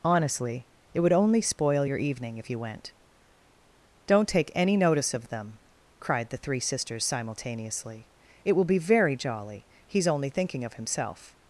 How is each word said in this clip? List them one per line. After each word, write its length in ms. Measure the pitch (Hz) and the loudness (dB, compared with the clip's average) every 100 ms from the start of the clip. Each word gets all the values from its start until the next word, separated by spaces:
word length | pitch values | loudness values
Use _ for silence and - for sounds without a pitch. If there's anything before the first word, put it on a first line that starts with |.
Honestly, 640 | 165 175 147 - 123 123 - _ _ | 4 4 2 -2 -4 -6 -12 _ _
it 60 | - | 0
would 140 | 170 | 4
only 280 | 175 208 226 | 6 6 4
spoil 440 | - - 147 143 | 2 0 2 2
your 140 | 143 139 | 0 0
evening 400 | 143 127 117 113 | -2 -4 -8 -10
if 140 | - | -8
you 100 | 117 | -6
went."" 320 | 113 107 - _ _ _ _ _ _ _ _ _ _ _ - | -6 -10 -16 _ _ _ _ _ _ _ _ _ _ _ 4
Don't 220 | 202 214 | 4 6
take 240 | 185 143 | 2 0
any 220 | - 180 202 | 2 2 4
notice 380 | 175 147 - | 4 4 0
of 140 | 123 117 | -4 -6
them," 320 | 113 107 110 _ _ _ _ | -10 -10 -16 _ _ _ _
cried 300 | - 127 113 | -4 -4 -4
the 80 | 131 | -8
three 220 | - 131 | -4 -4
sisters 440 | - 135 - 113 | -4 -4 -6 -6
simultaneously." 1040 | - 131 113 110 123 113 110 - 113 110 - _ _ - | -4 -4 -6 -8 -8 -8 -8 -8 -10 -16 -20 _ _ -6
It 80 | 190 | 0
will 120 | 180 | 2
be 140 | 175 190 | 4 2
very 380 | 165 226 175 131 | 2 2 2 0
jolly. 500 | 139 110 104 104 _ - _ | -4 -8 -10 -14 _ -20 _
He's 200 | 202 175 | 0 0
only 240 | 147 139 | 0 -2
thinking 340 | 160 185 135 | -4 -4 -6
of 100 | 120 | -10
himself." 600 | - 113 - 113 - - _ | -8 -6 -4 -6 -8 -20 _